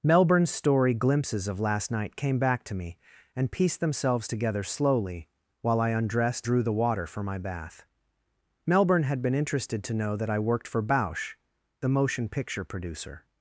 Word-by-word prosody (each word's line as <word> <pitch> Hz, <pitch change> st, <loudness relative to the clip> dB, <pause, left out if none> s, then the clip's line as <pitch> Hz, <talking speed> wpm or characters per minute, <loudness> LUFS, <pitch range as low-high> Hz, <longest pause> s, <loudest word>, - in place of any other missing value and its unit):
Melbourne's 175 Hz, +2 st, +6 dB
Story 130 Hz, -4 st, +3 dB
Glimpses 125 Hz, -5 st, +1 dB
of 100 Hz, -1 st, -4 dB
last 105 Hz, 0 st, -1 dB
night 110 Hz, -2 st, -4 dB
came 135 Hz, -2 st, -1 dB
back 125 Hz, -2 st, +2 dB
to -, -, -9 dB
me 90 Hz, -3 st, -8 dB, 0.4 s
and 130 Hz, 0 st, -1 dB
pieced 180 Hz, -2 st, 0 dB
themselves 130 Hz, -8 st, 0 dB
together 110 Hz, -3 st, -2 dB
slowly 100 Hz, -, 0 dB, 0.3 s
while 115 Hz, -1 st, +2 dB
I 115 Hz, -, +2 dB
undressed 115 Hz, +1 st, 0 dB
drew 120 Hz, +1 st, +2 dB
the 115 Hz, -1 st, -1 dB
water 110 Hz, -5 st, 0 dB
for 105 Hz, +5 st, -7 dB
my 95 Hz, -1 st, -5 dB
bath. 90 Hz, -4 st, -9 dB, 0.8 s
Melbourne 180 Hz, -1 st, +5 dB
had 135 Hz, -2 st, -2 dB
been 130 Hz, 0 st, +2 dB
interested 140 Hz, -6 st, -1 dB
to 115 Hz, -, -5 dB
know 105 Hz, -1 st, -1 dB
that 110 Hz, +1 st, -3 dB
I 105 Hz, -, 0 dB
worked 115 Hz, +2 st, -1 dB
for 115 Hz, -2 st, -1 dB
Bausch, 135 Hz, +3 st, 0 dB, 0.5 s
the 130 Hz, -, -1 dB
motion 135 Hz, -3 st, +1 dB
picture 120 Hz, -4 st, -5 dB
producer. 90 Hz, -4 st, -9 dB
115 Hz, 175 wpm, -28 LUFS, 105-135 Hz, 0.8 s, Melbourne's